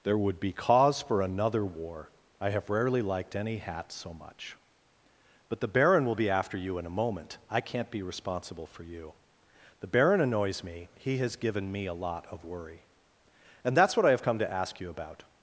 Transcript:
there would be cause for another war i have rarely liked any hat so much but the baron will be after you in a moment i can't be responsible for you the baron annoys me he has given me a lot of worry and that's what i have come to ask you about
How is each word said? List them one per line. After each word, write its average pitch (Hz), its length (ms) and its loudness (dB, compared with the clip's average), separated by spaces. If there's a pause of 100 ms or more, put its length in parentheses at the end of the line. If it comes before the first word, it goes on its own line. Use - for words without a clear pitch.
there 104 140 4
would 98 220 0
be 98 120 -2
cause 135 500 4
for 104 200 0
another 104 420 0
war 82 460 -8 (300)
i 101 100 0
have 101 220 -2
rarely 123 320 2
liked 92 320 -4
any 107 220 -4
hat 85 340 -8
so 85 240 -12
much - 420 -16 (880)
but - 140 -4
the 123 60 -2
baron 139 380 4
will 117 100 2
be 110 120 2
after 95 300 0
you 92 220 -4
in 85 80 -8
a 87 80 -8
moment 98 420 -4 (140)
i 113 100 2
can't 120 300 -6
be 107 100 -6
responsible 90 640 -8
for - 160 -18
you 85 320 -12 (640)
the - 60 -10
baron 143 340 6
annoys 107 440 0
me 85 320 -12
he 131 240 -4
has 123 160 -2
given 101 360 -2
me 101 140 -4
a 90 80 -4
lot 85 380 -6
of 80 120 -12
worry 82 440 -12 (760)
and 127 140 2
that's 185 180 6
what 196 120 6
i 143 40 8
have 123 120 4
come 113 180 2
to 107 100 0
ask 92 300 -4
you 90 100 -8
about 78 360 -12 (180)